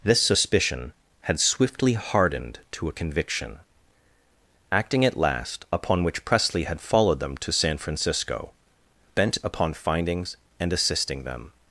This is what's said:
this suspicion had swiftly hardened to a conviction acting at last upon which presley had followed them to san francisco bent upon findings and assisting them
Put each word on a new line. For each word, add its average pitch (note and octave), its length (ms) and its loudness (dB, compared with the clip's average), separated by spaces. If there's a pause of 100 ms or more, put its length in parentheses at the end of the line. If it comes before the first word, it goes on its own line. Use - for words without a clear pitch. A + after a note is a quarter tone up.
this A2 180 4
suspicion - 720 2 (280)
had F2 180 0
swiftly - 540 2
hardened D2+ 640 0 (120)
to - 180 -6
a - 40 -6
conviction D2+ 640 -4 (1120)
acting C3 340 2
at B2 100 2
last C#2 560 -2
upon F2+ 320 2
which - 220 -2
presley G2 380 2
had - 180 -6
followed G2+ 380 4
them C#2 180 -6
to - 140 -6
san D#2 260 0
francisco - 760 -4 (640)
bent G#2 300 2
upon D#2+ 300 0
findings E2+ 640 -2 (220)
and F2 140 0
assisting D2 500 -2
them B1+ 280 -10 (180)